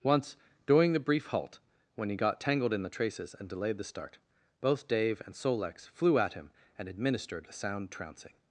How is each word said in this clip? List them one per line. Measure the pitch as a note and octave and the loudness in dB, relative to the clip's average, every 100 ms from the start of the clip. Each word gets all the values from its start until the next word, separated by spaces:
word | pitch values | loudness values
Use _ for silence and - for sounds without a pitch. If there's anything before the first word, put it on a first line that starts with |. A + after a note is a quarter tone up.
Once, | C3+ C#3+ - - _ _ | 4 2 2 -18 _ _
during | - D3 E3+ | 4 6 6
the | D#3+ | 2
brief | C3+ D3 - | 2 -2 0
halt, | F#2 C#2 - _ _ _ | -4 -4 -16 _ _ _
when | - G#2 | -6 -4
he | |
got | G2+ G#2+ - | 2 0 2
tangled | C#3 C#3+ A#2+ | -2 0 2
in | G#2+ | 0
the | F#2 | -2
traces | - A2+ - F2 - | -2 -2 -2 -12 -12
and | G2 | -10
delayed | F#2 G#2+ G2+ | -4 -4 -4
the | |
start, | G2 - D#2+ - _ _ _ _ | -6 -10 -12 -16 _ _ _ _
both | C3 C#3+ - | 0 0 0
Dave | A2 A2+ G#2+ | 2 2 0
and | - | -8
Sol | - C3+ A#2 | -4 -2 0
leks | F2+ - - | -2 -8 -20
flew | - F3 C#3 | 0 4 6
at | G2 | 4
him | - D2 _ _ - | -2 -14 _ _ -10
and | F#2 | -10
administered | F2+ C3 A#2 - E2+ E2 | -2 0 0 -4 -10 -10
a | |
sound | - G#2 G2+ F#2+ | -8 -6 -6 -8
trouncing. | - E2 - - _ _ | -10 -12 -12 -20 _ _